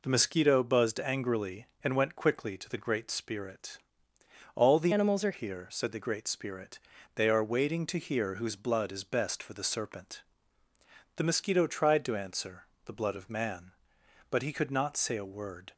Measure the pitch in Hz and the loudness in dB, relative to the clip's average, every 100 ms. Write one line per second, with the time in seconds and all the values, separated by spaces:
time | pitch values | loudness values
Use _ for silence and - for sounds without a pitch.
0 | 135 127 - 165 147 131 123 123 117 - | 2 2 2 4 6 6 6 4 4 0
1 | 139 135 123 113 98 95 - _ 135 131 | -4 -2 -2 -2 -2 -8 -14 _ -2 0
2 | 139 - 156 - 110 95 - 110 120 110 | 0 2 0 2 -8 -10 -8 -8 -2 -2
3 | - - - 107 95 95 - - _ _ | -2 -10 -6 -8 -8 -12 -18 -18 _ _
4 | _ _ _ - - - 123 156 170 208 | _ _ _ -20 -14 4 6 8 4 4
5 | 208 202 202 - 104 92 92 - 113 107 | 4 2 0 -4 -8 -8 -10 -6 -4 -4
6 | 117 107 - - 104 95 95 - _ - | -4 -4 -4 -6 -8 -10 -14 -20 _ -20
7 | - - 110 110 110 120 143 170 160 170 | -12 0 4 4 2 0 0 0 -2 -6
8 | - 135 101 95 113 101 120 113 101 98 | -2 -2 0 -2 -6 -4 -2 0 -2 -8
9 | 98 123 98 - - 101 95 - 107 90 | -4 -2 -2 -6 -10 -6 -4 -4 -6 -12
10 | 92 - _ _ _ _ _ _ _ - | -16 -18 _ _ _ _ _ _ _ -20
11 | _ - 160 160 - 185 160 - 151 151 | _ -2 0 0 2 2 2 2 4 4
12 | 127 107 95 - 95 92 _ _ - 104 | 2 -4 -4 -8 -10 -14 _ _ -14 -2
13 | 104 95 92 110 113 90 90 _ _ _ | -2 -2 -8 -4 -4 -4 -14 _ _ _
14 | _ _ _ 123 135 - 135 135 143 - | _ _ _ -2 -2 -4 -2 0 -2 -4
15 | - 113 98 101 101 90 92 | -4 -4 -4 -8 -8 -8 -14